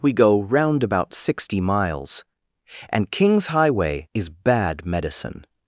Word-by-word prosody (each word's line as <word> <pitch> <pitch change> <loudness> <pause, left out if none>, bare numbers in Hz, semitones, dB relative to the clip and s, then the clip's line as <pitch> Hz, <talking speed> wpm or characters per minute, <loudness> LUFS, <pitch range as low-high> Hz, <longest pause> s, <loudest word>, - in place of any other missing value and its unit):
We 140 -2 +2
go 105 -2 +5
round 145 +6 +1
about 95 -6 -1
sixty 100 - -1
miles, 90 -7 0 0.7
and 105 -3 -2
King's 205 0 +3
Highway 135 - 0
is 100 -7 -3
bad 90 - -1
medicine. 85 -1 -4
100 Hz, 125 wpm, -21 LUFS, 85-140 Hz, 0.7 s, go